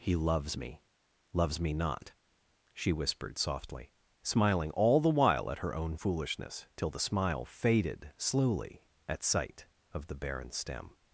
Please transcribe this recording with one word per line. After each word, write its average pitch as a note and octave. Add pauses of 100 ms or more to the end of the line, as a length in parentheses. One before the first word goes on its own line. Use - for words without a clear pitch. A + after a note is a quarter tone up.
He F2+
loves D#2+
me, B1+ (520)
loves E2
me D#2+
not,' D#2 (600)
she -
whispered C#2+
softly, C2+ (280)
smiling G2
all A#2+
the D#3+
while F#2
at C#2+
her -
own D#2+
foolishness, -
till E2
the -
smile F2+
faded G#2
slowly B2 (180)
at -
sight - (260)
of D2+
the D#2
barren C2+
stem. G#1 (160)